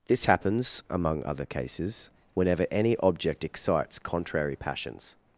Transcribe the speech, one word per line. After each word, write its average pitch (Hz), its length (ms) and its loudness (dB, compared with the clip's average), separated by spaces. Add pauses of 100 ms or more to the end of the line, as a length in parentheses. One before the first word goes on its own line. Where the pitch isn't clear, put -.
This 127 180 4
happens, 110 640 2
among 80 340 0
other 71 220 -6
cases, 76 680 -6 (220)
whenever 90 380 2
any 110 260 2
object 82 460 0
excites - 560 -2
contrary 76 560 -4
passions. - 640 -10 (200)